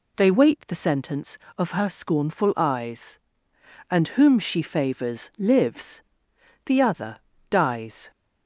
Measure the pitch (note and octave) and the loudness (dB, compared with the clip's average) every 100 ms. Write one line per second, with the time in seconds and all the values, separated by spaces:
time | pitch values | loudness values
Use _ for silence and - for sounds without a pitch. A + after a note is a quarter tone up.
0 | _ - F#3+ F#3+ D4 - - F3 E3+ C#3 | _ 2 2 6 4 4 -8 -4 -2 -2
1 | - C#3+ - - - - F3 E3+ G3+ - | -4 -8 -8 -12 -16 -6 -4 -2 -4 -4
2 | - D#3 D3 - G3+ - D#3 B2+ A#2 A#2 | -2 -2 -2 -2 -2 0 -2 -2 -6 -10
3 | - - _ _ _ _ _ - - F3+ | -14 -16 _ _ _ _ _ -20 -2 0
4 | D#3+ - D4 B3 - F3 D#3 E3 C3+ C3 | 0 4 6 6 2 -4 -2 -2 -2 -2
5 | B2 A#2 - - G3+ C4 B2+ - - - | -6 -6 -10 -4 2 2 2 -2 -8 -8
6 | _ _ _ _ _ _ - C4 B3+ - | _ _ _ _ _ _ -2 2 2 0
7 | A2 G#2+ _ _ _ G3 C#3+ A#2+ A2+ - | -8 -12 _ _ _ 2 2 -2 -8 -10
8 | - _ _ _ | -12 _ _ _